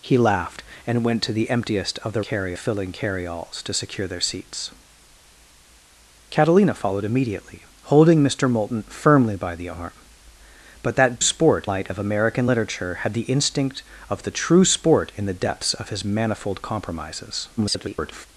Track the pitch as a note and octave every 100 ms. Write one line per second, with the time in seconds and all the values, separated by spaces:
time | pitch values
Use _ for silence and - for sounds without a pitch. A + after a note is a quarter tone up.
0 | - B2+ A2+ G2 E2 - - - - A#2
1 | A#2 A#2 - A2 A2+ A#2+ A2+ G#2 F2 -
2 | A2+ G#2+ G2+ G#2 F#2 F2+ - G#2 F#2 F2+
3 | G#2+ F#2+ F2 E2+ E2+ - - G2 G#2 -
4 | F#2 F2+ - F#2 - - - - _ _
5 | _ _ _ _ _ _ _ _ _ _
6 | _ _ _ - D3+ F3+ F#3 - G2+ G2
7 | G2+ B2+ B2 F#2+ - F#2 - - - C#3+
8 | D#3+ D#3+ C#3 - C3+ A2+ G#2 A#2 - -
9 | D#3 D3 A#2 F#2+ F2+ E2+ F2 E2+ F2 -
10 | - - - - - - - - C3 A#2
11 | B2+ B2 - - D#3+ F#2 - F#2+ F#2+ G2
12 | G2+ G#2 A2 B2+ B2 A#2 G#2 - F2+ F2+
13 | A2 A2 A2+ C3 - - C3+ C3+ - -
14 | - G2+ G2+ - - E3+ F3+ - D#3+ C3
15 | E2 - G2+ F#2 A2 - - - A2 G#2
16 | G2+ G#2 A2+ G2+ G#2 F#2+ - G#2+ - E2
17 | D#2 - - - - - G#2 - - -
18 | D#2 - -